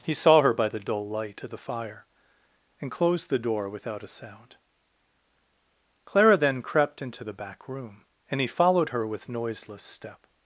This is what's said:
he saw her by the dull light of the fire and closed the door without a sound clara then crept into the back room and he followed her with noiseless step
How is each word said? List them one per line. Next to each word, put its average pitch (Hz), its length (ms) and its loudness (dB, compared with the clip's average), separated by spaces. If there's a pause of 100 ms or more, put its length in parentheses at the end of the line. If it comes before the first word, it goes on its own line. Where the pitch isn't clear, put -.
he 156 100 -4
saw 156 280 8
her 135 120 4
by 110 160 0
the 110 100 -6
dull 104 280 -4
light 107 360 -8
of 120 80 -12
the 113 60 -10
fire 113 500 -10 (720)
and 139 100 -8
closed 175 400 0
the 131 100 0
door 110 300 -2
without 104 340 -10
a 104 40 -14
sound 110 480 -16 (1500)
clara 208 320 6
then 139 240 0
crept 147 400 0
into 127 220 -10
the 104 100 -8
back 98 360 -14
room 123 340 -12 (260)
and 139 120 -2
he 127 60 0
followed 175 420 2
her 117 160 -2
with 107 240 -8
noiseless 117 540 -6
step - 420 -12 (200)